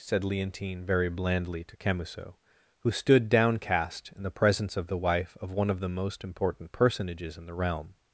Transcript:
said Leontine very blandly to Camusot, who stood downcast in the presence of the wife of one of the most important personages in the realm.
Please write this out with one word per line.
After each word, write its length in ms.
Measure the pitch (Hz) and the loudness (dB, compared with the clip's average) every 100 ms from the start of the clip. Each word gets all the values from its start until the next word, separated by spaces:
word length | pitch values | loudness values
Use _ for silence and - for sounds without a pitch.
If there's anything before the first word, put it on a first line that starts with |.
said 220 | - 101 | -2 -2
Leontine 600 | 98 98 98 - 98 90 | 0 -2 -2 -6 -8 -6
very 240 | 90 92 90 | 0 2 2
blandly 540 | 87 92 92 87 85 | 0 0 2 0 -6
to 140 | 82 - | -10 -4
Camusot, 580 | 101 90 82 - 92 - _ _ _ _ | -2 -2 -4 -10 -14 -18 _ _ _ _
who 120 | 120 | -2
stood 380 | - - 135 110 | -2 6 6 8
downcast 840 | 113 117 113 - 90 82 - - | 4 6 2 0 -2 -2 -8 -16
in 80 | - | -10
the 100 | 98 | -10
presence 460 | - 107 101 104 - | 4 4 4 -2 -4
of 100 | 87 | -4
the 100 | 90 | 0
wife 400 | 90 87 87 - | 2 0 -2 -10
of 100 | 95 | -6
one 180 | 95 101 | 0 0
of 100 | 92 | 0
the 100 | 92 | -2
most 340 | 90 98 - | -2 -4 -4
important 480 | 95 - 95 - 85 | -12 -2 -2 -2 -14
personages 680 | - 123 - 92 85 82 82 | 2 2 4 -6 -6 -10 -10
in 80 | 85 | -10
the 80 | |
realm. 400 | 87 90 80 82 - _ | -2 -2 -2 -6 -18 _